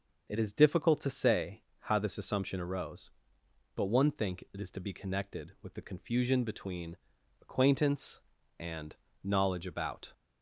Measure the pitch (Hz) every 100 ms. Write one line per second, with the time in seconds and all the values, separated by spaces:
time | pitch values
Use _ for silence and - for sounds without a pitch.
0 | _ _ _ 107 107 - 147 165 - -
1 | 139 - 127 98 85 101 _ _ - 107
2 | 101 - - 104 95 92 87 92 78 78
3 | - _ _ _ _ _ _ - 98 120
4 | 147 - 101 87 - 95 98 - 95 90
5 | 95 95 98 87 78 - 90 - - 90
6 | - 120 123 131 113 - 95 90 82 85
7 | _ _ _ _ - - 135 135 147 143
8 | - - _ _ _ - 85 82 78 -
9 | _ _ 98 98 98 90 87 82 78 -
10 | - _ _ _